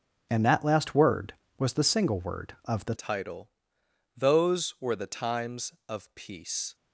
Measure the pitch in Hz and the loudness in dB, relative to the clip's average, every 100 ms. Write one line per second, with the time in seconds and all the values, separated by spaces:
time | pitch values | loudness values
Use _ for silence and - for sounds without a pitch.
0 | _ _ _ 113 113 147 151 156 - 139 | _ _ _ 4 4 4 4 2 2 4
1 | 151 101 98 - _ _ 131 - 147 226 | 4 4 -8 -16 _ _ -2 0 0 2
2 | 175 98 90 90 95 - - 110 - 113 | 0 0 -4 -8 -10 -14 -6 -4 -4 -6
3 | - 104 92 90 90 _ _ _ _ _ | -4 -6 -6 -12 -14 _ _ _ _ _
4 | _ - 135 160 175 180 - - 127 101 | _ 0 4 4 4 0 -4 -6 -4 -4
5 | 98 - 117 117 120 123 - _ - 107 | -4 -6 -4 -4 -6 -10 -12 _ -10 -10
6 | - - - 90 - - - - _ | -10 -20 -14 -14 -10 -8 -8 -14 _